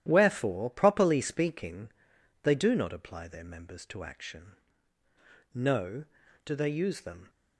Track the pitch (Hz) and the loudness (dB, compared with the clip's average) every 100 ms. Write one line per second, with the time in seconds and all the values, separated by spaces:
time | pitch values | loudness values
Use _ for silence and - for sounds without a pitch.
0 | - 170 208 - 110 90 120 - 202 202 | 6 6 6 4 -4 -2 -8 4 4 6
1 | 185 147 - - 170 - 85 85 110 _ | 4 4 0 -2 -2 -4 -12 -12 -16 _
2 | _ _ _ _ 151 143 208 233 87 87 | _ _ _ _ 0 4 4 2 -2 -6
3 | - 82 85 85 85 85 87 90 - 101 | -12 -12 -12 -12 -12 -14 -14 -16 -14 -12
4 | 82 - - 80 92 - _ _ _ _ | -12 -12 -14 -14 -20 -20 _ _ _ _
5 | _ _ _ - _ 123 131 127 90 120 | _ _ _ -20 _ -2 2 2 -2 -10
6 | 151 _ _ _ - 143 147 151 190 160 | -14 _ _ _ -8 -2 -2 0 -2 -4
7 | 98 87 82 _ _ | -10 -14 -20 _ _